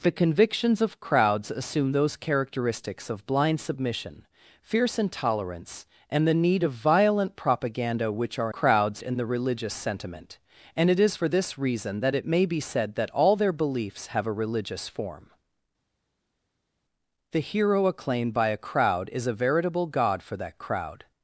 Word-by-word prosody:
The 175 - +4
convictions 215 +6 +3
of 225 -3 0
crowds 105 -1 +3
assume 135 +1 -1
those 145 +1 +1
characteristics 130 - -3
of 110 -3 -8
blind 145 +4 +2
submission, 130 -5 -5 0.3
fierce 235 +2 0
intolerance, 105 - -3 0.2
and 150 +3 +2
the 160 - +5
need 175 +3 +3
of 165 - +2
violent 195 - +3
propaganda 115 - -1
which 115 +3 -4
are 115 -1 -1
crowds 105 -1 +3
in 125 0 -4
the 125 - -1
religious 120 -2 -2
sentiment, 100 -7 -8 0.4
and 165 +2 +4
it 180 +2 +4
is 210 -1 +4
for 165 - -1
this 180 -4 -1
reason 110 -6 -3
that 135 +3 +1
it 135 - -3
may 170 +3 +3
be 170 -4 -1
said 105 -6 -3
that 115 - -2
all 200 +2 +5
their 205 -2 +2
beliefs 130 - -4
have - - -2
a 110 - -1
religious 110 -1 -4
form. - - -9 2.0
The 160 - +1
hero 205 +3 +2
acclaimed 125 -10 -1
by 115 -1 +2
a 105 - -1
crowd 95 -2 0
is 125 -1 -5
a 125 - +1
veritable 170 - +1
god 155 - 0
for - - -9
that - - -10
crowd. - - -6
135 Hz, 160 wpm, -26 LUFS, 110-175 Hz, 2.0 s, the